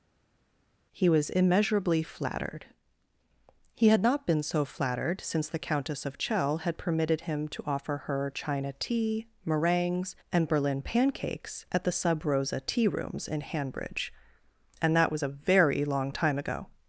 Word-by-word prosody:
He 185 Hz, -, +2 dB
was 155 Hz, -3 st, +4 dB
immeasurably 185 Hz, -2 st, +3 dB
flattered. 160 Hz, -, -6 dB, 1.1 s
He 225 Hz, -, +6 dB
had 220 Hz, 0 st, +6 dB
not 275 Hz, +5 st, +2 dB
been 155 Hz, -3 st, +2 dB
so 150 Hz, 0 st, 0 dB
flattered 140 Hz, +6 st, -2 dB
since 155 Hz, -1 st, -2 dB
the 160 Hz, -, -4 dB
Countess 150 Hz, -3 st, -3 dB
of 140 Hz, -1 st, -6 dB
Chell 145 Hz, +3 st, 0 dB
had 165 Hz, 0 st, -3 dB
permitted 160 Hz, -1 st, 0 dB
him 155 Hz, -3 st, -3 dB
to -, -, -8 dB
offer 145 Hz, 0 st, -2 dB
her 140 Hz, 0 st, -3 dB
China 140 Hz, 0 st, -4 dB
tea, 225 Hz, -1 st, -1 dB, 0.2 s
meringues, 175 Hz, +3 st, +1 dB
and 170 Hz, -3 st, +2 dB
Berlin 140 Hz, -3 st, +1 dB
pancakes 250 Hz, -, -1 dB
at 180 Hz, -, 0 dB
the 180 Hz, -, +1 dB
Sub 165 Hz, -3 st, 0 dB
Rosa 135 Hz, -2 st, 0 dB
tea 225 Hz, -, +2 dB
rooms -, -, -4 dB
in 155 Hz, -1 st, -2 dB
Hanbridge 145 Hz, -3 st, -5 dB, 0.7 s
and 160 Hz, 0 st, +4 dB
that 165 Hz, -1 st, +5 dB
was 155 Hz, 0 st, -3 dB
a 140 Hz, -, 0 dB
very 145 Hz, +1 st, +4 dB
long 140 Hz, -2 st, -1 dB
time 145 Hz, 0 st, +1 dB
ago. 145 Hz, -, -5 dB
160 Hz, 155 wpm, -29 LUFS, 145-180 Hz, 1.1 s, He